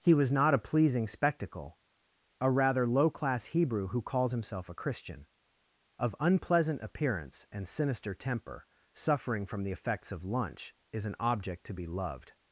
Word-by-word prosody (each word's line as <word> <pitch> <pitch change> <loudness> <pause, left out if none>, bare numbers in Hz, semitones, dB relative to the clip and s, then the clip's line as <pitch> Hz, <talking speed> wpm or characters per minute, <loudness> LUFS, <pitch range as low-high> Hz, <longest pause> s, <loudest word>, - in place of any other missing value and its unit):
He 170 -2 +9
was 140 -3 +4
not 140 +2 +6
a - - +2
pleasing 125 0 +3
spectacle. 105 - -2 0.6
A 130 - +3
rather 130 -1 +4
low 140 +7 +5
class 130 -6 -1
Hebrew 120 - +1
who 120 +5 -1
calls 125 +1 0
himself 100 -6 -5
a - - -10
Christian, - - -7 0.7
of 120 -4 -1
unpleasant 170 -3 +3
appearance 110 - -3
and 100 -3 -6
sinister 130 -8 0
temper, 125 +3 -5 0.3
suffering 125 -9 0
from 100 0 -5
the 100 - -3
effects 95 - -3
of 85 - -8
lunch, 125 +6 -4 0.2
is 110 -1 -3
an 105 -2 -5
object 100 -7 -1
to 100 - -7
be 90 -1 -7
loved. 90 +1 -6
120 Hz, 165 wpm, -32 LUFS, 100-140 Hz, 0.7 s, He